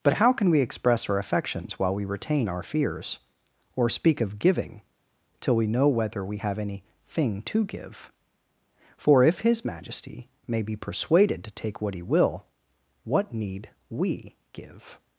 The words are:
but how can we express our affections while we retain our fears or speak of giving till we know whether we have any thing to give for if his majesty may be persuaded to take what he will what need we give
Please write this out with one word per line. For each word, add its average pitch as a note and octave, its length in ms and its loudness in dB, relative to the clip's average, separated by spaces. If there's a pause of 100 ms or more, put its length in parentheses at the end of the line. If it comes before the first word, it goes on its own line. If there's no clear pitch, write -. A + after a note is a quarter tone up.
but D3 120 4
how A#3+ 180 4
can G3+ 160 2
we D#3 120 6
express A#2+ 480 0
our G2+ 80 2
affections F2 600 -4
while F#2+ 160 0
we G2+ 120 -2
retain G#2 420 -2
our F2+ 160 -4
fears F#2 560 -4 (560)
or A#2+ 140 2
speak - 320 2
of G#2 180 -2
giving F#2 420 0 (600)
till B2 140 2
we A2+ 120 2
know A#2+ 200 4
whether A2 380 0
we G#2 120 -6
have G#2 240 -2
any G2+ 240 -6 (240)
thing A2 360 0
to A3 220 0
give - 460 -12 (840)
for C3+ 260 6
if E3 180 4
his A#3 240 0
majesty - 640 -10 (180)
may A2+ 160 0
be G#2+ 140 -4
persuaded D#3 680 2
to - 60 -12
take - 300 -6
what G2+ 140 -2
he F2 80 -8
will G#2 420 0 (580)
what D#3+ 300 -2
need G#2 360 -6 (200)
we C#3+ 460 -4 (180)
give - 460 -18 (200)